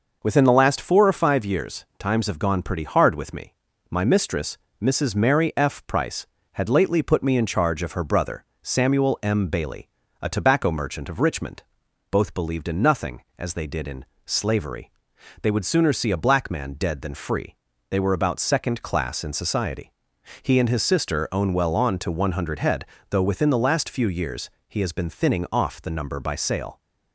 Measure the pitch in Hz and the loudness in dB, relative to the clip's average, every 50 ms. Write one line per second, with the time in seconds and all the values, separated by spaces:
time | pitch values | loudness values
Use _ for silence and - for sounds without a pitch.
0 | _ _ _ _ - 110 - 147 135 127 123 131 131 139 135 - - - 170 196 | _ _ _ _ -4 4 6 6 8 8 8 8 6 6 2 -2 -2 4 6 6
1 | 214 196 175 - 170 151 143 131 107 101 95 82 62 50 - - - _ _ _ | 6 6 4 2 0 2 2 0 0 -2 -2 -2 -4 -6 -12 -14 -16 _ _ _
2 | - 98 110 117 113 - 87 76 - 98 98 92 - - 98 80 78 - - 165 | -2 0 0 0 0 -2 -4 -2 0 0 0 0 -2 -2 -4 -4 -4 0 4 4
3 | 165 127 78 71 69 - - - 50 - _ _ _ _ _ _ _ _ 87 90 | 4 4 4 0 -8 -8 -8 -12 -12 -14 _ _ _ _ _ _ _ _ -2 0
4 | 92 113 175 202 - - - 78 78 - - _ _ _ _ _ 104 127 131 - | 2 4 4 2 2 0 -4 -4 -4 -6 -10 _ _ _ _ _ -2 0 0 0
5 | 147 123 95 101 107 127 143 156 165 165 - - 143 143 - - - - - 85 | -2 0 2 2 2 4 4 2 0 0 0 0 0 0 -2 -6 -12 -4 -2 -2
6 | 65 58 - - - _ _ _ _ _ _ - 95 98 123 156 190 - 170 170 | -2 -2 -8 -12 -14 _ _ _ _ _ _ -4 -2 2 4 2 4 4 0 -2
7 | 131 - 160 - - 139 131 123 113 - - 101 87 82 85 76 87 80 - 92 | 2 2 0 2 2 2 2 2 0 0 0 0 0 0 0 -2 -4 -4 -4 -4
8 | 80 71 104 92 76 - 53 - _ _ _ _ _ - - 127 127 131 139 139 | -2 0 0 0 0 0 -6 -10 _ _ _ _ _ -4 0 2 2 2 2 2
9 | 135 135 127 - - 104 104 104 98 82 78 87 78 67 53 50 - _ _ _ | 2 2 0 0 0 0 2 2 0 0 0 -2 -2 -4 -6 -12 -14 _ _ _
10 | _ _ _ _ - - - 95 85 131 135 139 - 92 80 73 73 71 - 78 | _ _ _ _ -6 -4 -2 2 4 4 4 4 2 0 0 0 -4 -6 -6 -8
11 | 71 85 82 87 139 160 - - - 58 50 - _ _ _ _ _ _ _ _ | -8 -8 -2 0 0 0 0 -2 -8 -8 -10 -14 _ _ _ _ _ _ _ _
12 | _ _ - 101 104 - - - 85 80 85 82 73 87 80 87 113 151 143 - | _ _ 2 2 2 2 -2 -4 -4 -2 -4 -4 -4 -4 -2 2 2 2 2 2
13 | - 69 62 - _ _ _ - 76 90 - 87 78 73 76 80 73 71 67 65 | -4 -8 -10 -12 _ _ _ -10 -8 -6 -6 -6 -6 -4 -6 -6 -6 -6 -8 -10
14 | 67 _ _ _ _ - - - - 104 113 107 73 71 60 58 - _ _ _ | -12 _ _ _ _ -6 -6 -2 0 0 0 0 -2 -4 -10 -10 -12 _ _ _
15 | _ _ _ _ - - - - - 107 104 107 98 - - 165 165 156 131 - | _ _ _ _ -20 -20 -16 -2 -2 0 0 0 -2 2 2 4 4 4 2 0
16 | - 113 92 82 78 123 139 135 - - 85 73 69 69 69 69 95 85 78 69 | 0 -2 -2 0 2 2 2 2 0 -4 -6 -6 -6 -8 -4 -2 -2 -2 -2 -4
17 | 71 73 69 - - - 120 78 - - _ _ _ _ _ _ _ _ 95 98 | -6 -10 -10 -10 -6 -4 -4 -4 -4 -10 _ _ _ _ _ _ _ _ -2 0
18 | 95 95 95 85 101 90 80 - - - 143 131 - 123 120 - - - - 80 | 2 2 2 2 2 0 0 -2 -2 0 0 0 0 -4 -4 -4 -6 -2 -2 -2
19 | 64 62 - - - 76 76 - 85 - - 127 113 85 69 - - _ _ _ | -2 -2 -6 -6 -6 -6 -6 -6 -6 -4 -2 -2 -2 -2 -6 -8 -12 _ _ _
20 | _ _ _ _ _ - - - _ - 131 127 123 117 123 110 - - - - | _ _ _ _ _ -20 -20 -8 _ 2 4 4 4 4 2 0 2 2 0 0
21 | - - 82 76 78 - - 98 101 98 90 87 87 82 80 98 127 - 95 87 | 0 -2 -2 -2 -2 -2 0 0 0 2 2 2 2 2 2 2 2 2 0 -2
22 | - 95 82 80 98 98 87 95 90 80 78 - 127 160 92 67 - - - - | -2 -4 -2 0 0 0 0 -2 -2 -4 -4 -2 0 -2 -2 -2 -6 -14 -20 -20
23 | _ _ - 98 92 98 98 - 151 151 135 117 117 135 156 156 - - - - | _ _ 0 0 2 0 0 2 2 2 2 2 2 2 0 0 -4 -6 -2 -2
24 | 120 101 87 87 85 71 62 62 - - _ _ _ _ - 107 95 87 - - | -2 0 0 -2 -4 -4 -6 -10 -12 -14 _ _ _ _ -4 -4 -2 -2 -2 -4
25 | 87 82 - - - 156 113 87 87 - - 120 98 73 - - - 85 82 80 | -4 -4 -2 0 0 0 2 0 -2 -2 -2 -2 -2 -2 -6 -8 -8 -6 -4 -4
26 | 73 69 71 71 64 76 73 - - - 117 82 60 50 - _ _ _ _ _ | -4 -6 -6 -6 -4 -6 -4 -4 -4 -4 -4 -4 -4 -8 -12 _ _ _ _ _
27 | _ _ | _ _